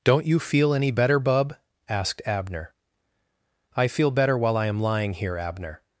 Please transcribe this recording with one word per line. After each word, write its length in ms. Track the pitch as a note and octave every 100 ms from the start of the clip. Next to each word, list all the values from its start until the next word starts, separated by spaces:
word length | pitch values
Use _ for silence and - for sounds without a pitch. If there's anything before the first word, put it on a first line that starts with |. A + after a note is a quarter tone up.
"Don't 220 | - C#3
you 140 | D#3 D#3+
feel 340 | - C#3+ D3
any 180 | C#3 C#3
better, 280 | A#2 B2 C#3+
bub?" 360 | C3 C3 C#3 - _ _ -
asked 340 | G#2 F#2+ -
Abner. 480 | - G2+ F#2+ E2+ E2 _ _ _ _ _ _ _ _ _ _
"I 120 | - B2+
feel 240 | - D3+
better 260 | C3 C3+ C3
while 200 | A2+ A2+
I 100 | G#2+
am 140 | G#2
lying 320 | A2 G#2+ G#2
here, 240 | F2+ F#2+ F2
Abner." 440 | F2 F2+ E2 D#2 _ _